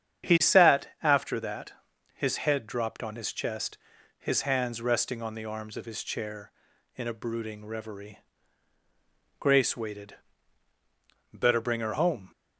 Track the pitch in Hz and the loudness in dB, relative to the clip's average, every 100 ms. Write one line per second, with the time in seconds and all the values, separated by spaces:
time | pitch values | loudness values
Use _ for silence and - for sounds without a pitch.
0 | _ _ - 170 - 190 170 139 - _ | _ _ 2 4 8 8 10 8 0 _
1 | 156 143 - 113 107 110 139 - _ _ | 4 4 4 -4 -4 -6 -10 -18 _ _
2 | _ _ 139 - - 143 110 123 113 - | _ _ -2 0 0 0 -2 -2 -2 -4
3 | 110 110 107 - 123 110 - - _ - | -8 -6 -8 -4 -4 -4 -8 -10 _ -20
4 | - _ - 127 143 131 123 113 120 117 | -20 _ -4 -2 0 0 -2 -4 0 0
5 | - 120 113 110 110 110 107 113 113 107 | 0 -4 -6 -6 -6 -8 -8 -10 -8 -10
6 | - - 107 107 101 _ _ _ _ - | -6 -6 -6 -8 -14 _ _ _ _ -8
7 | 117 110 117 117 110 104 107 110 110 101 | -6 -4 -4 -4 -6 -8 -8 -8 -8 -12
8 | 104 - _ _ _ _ _ _ _ _ | -12 -18 _ _ _ _ _ _ _ _
9 | _ _ _ _ 143 139 123 - 110 101 | _ _ _ _ 4 4 4 -4 -6 -8
10 | 101 - _ _ _ _ _ _ _ _ | -14 -18 _ _ _ _ _ _ _ _
11 | _ _ _ 104 123 117 113 117 110 113 | _ _ _ 0 2 2 0 -2 -2 0
12 | 175 123 95 _ _ | 0 0 -10 _ _